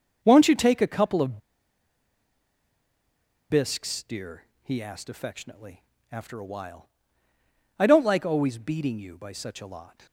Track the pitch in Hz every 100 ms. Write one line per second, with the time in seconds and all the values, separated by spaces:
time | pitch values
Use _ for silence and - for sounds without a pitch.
0 | _ _ 214 269 302 277 240 247 202 -
1 | 208 180 131 107 _ _ _ _ _ _
2 | _ _ _ _ _ _ _ _ _ _
3 | _ _ _ _ _ 151 127 - - -
4 | - 110 90 82 _ _ - 127 104 95
5 | - 117 120 - - 101 104 90 _ _
6 | _ 113 - 117 98 101 92 85 _ _
7 | _ _ _ _ _ _ _ - 208 311
8 | 233 190 180 151 143 113 110 156 143 110
9 | 95 87 101 95 - - 101 90 82 _
10 | -